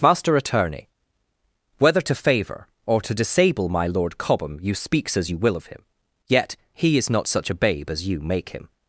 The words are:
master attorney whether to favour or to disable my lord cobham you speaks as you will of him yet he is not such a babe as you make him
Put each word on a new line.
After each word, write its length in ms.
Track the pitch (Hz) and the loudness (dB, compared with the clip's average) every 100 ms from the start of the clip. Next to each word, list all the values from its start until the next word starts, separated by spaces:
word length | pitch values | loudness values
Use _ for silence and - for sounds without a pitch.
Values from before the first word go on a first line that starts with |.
master 340 | 143 175 - | 4 4 2
attorney 520 | 147 - 117 87 76 - _ _ _ _ _ _ _ _ _ | 0 2 0 0 -4 -16 _ _ _ _ _ _ _ _ _
whether 240 | 147 170 | 4 4
to 140 | - | 0
favour 520 | 139 160 123 95 - - _ - | 0 2 0 -2 -10 -16 _ 0
or 140 | 113 | 0
to 120 | - | 0
disable 560 | 110 113 - 185 139 90 | -2 0 4 2 2 0
my 160 | 87 | 0
lord 320 | 87 90 85 - | 0 0 -2 -4
cobham 400 | - 117 76 76 | -2 -2 -2 -6
you 140 | 95 | -4
speaks 420 | 98 - 160 - | -4 -2 -2 0
as 160 | 101 85 | -4 -2
you 60 | 82 | 0
will 220 | 110 85 | 0 0
of 80 | - | -8
him 180 | - _ _ _ _ _ | -20 _ _ _ _ _
yet 300 | 127 - - _ | 0 0 -12 _
he 220 | - 165 143 | -2 2 2
is 140 | - | 2
not 180 | 113 - | -2 0
such 220 | 101 - | -4 -4
a 40 | |
babe 360 | 90 110 76 71 | 0 0 0 -6
as 180 | 78 92 | -6 -4
you 140 | 82 | -4
make 280 | 78 92 - | -2 -4 -4
him 200 | - - _ | -16 -16 _